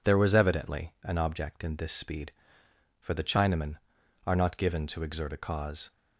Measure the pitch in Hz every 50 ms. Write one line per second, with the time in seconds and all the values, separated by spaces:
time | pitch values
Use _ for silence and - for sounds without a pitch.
0 | _ 104 101 98 104 98 101 110 104 92 85 78 71 - 76 73 82 82 _ _
1 | - - 87 82 82 80 82 - 78 73 _ _ - 82 78 76 80 78 - -
2 | - - 76 78 73 71 _ _ _ _ _ _ _ _ _ _ _ _ _ _
3 | _ - 82 - - - - 101 101 98 90 80 76 73 76 - _ _ _ _
4 | _ _ _ _ _ 87 90 90 90 90 - - 95 90 85 80 76 73 - 80
5 | 80 78 76 80 78 71 73 - - - 82 76 73 73 73 - - - _ _
6 | _ _ _